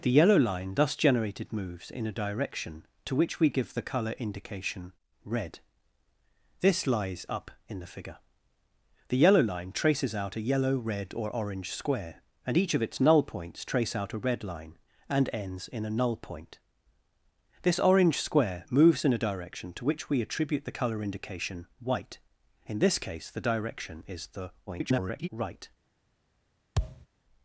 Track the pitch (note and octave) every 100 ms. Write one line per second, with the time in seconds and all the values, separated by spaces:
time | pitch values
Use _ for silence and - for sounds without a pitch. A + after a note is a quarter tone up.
0 | B2+ C3 F3+ G3 A2+ F#2 F#2 G2 C#3+ -
1 | D3 B2 G#2+ - G#2+ G#2+ F#2 F2 - -
2 | A2 G#2 G#2 G#2 C#3 - F2 D#2+ - _
3 | - C3 E3 - D#3 C#3 A#2 - - B2+
4 | A2 - A2 G2+ - G2+ - F#2+ F2+ _
5 | _ _ G#2 A#2 E2+ - _ _ _ _
6 | _ _ _ _ _ _ F#3+ F3+ C3+ A2+
7 | G2 F2+ - A2+ - - _ G2+ F2 -
8 | F2 - _ _ _ _ _ _ _ _
9 | _ B2+ E3+ G3+ A2+ F2 F2+ - D3+ D3
10 | B2 G#2 G2+ A#2 A2 C3+ C3 C3+ A2+ G2+
11 | F#2+ - G#2+ A#2 G#2 F#2+ F2+ - - B2+
12 | E2+ - _ _ - C3 G3 C3+ A2+ -
13 | C3+ D#3+ C#3+ G2+ E2+ - - B2+ A#2 A2
14 | G2+ A2 B2 A#2+ G2 E2 D#2 - _ _
15 | _ C#3 C3+ A2 G2 F#2 - A#2+ G#2+ A2
16 | B2 A2+ - D#2 E2 - _ _ _ _
17 | _ _ _ _ _ _ F3 F3 F#3 F#3+
18 | F3+ - - D#3 G#2+ F2+ - B2+ E3 C#3
19 | D3 A#2 A2 F#2+ F2 - F#2 - B2 D3+
20 | - C#3 A2 - D3 C#3 - - B2 A2
21 | G#2 G2 - F#2 - F2+ F2+ _ A#2 A#2
22 | - - _ _ _ _ - G#2 F#3+ -
23 | - E2 - - A#2+ A2+ G#2+ - - D#2+
24 | - F2+ - - F#2 - - F2 - B2+
25 | F#2 - F3+ A2 F#2+ - - _ _ _
26 | _ _ _ _ _ _ _ - - -
27 | - _ _ _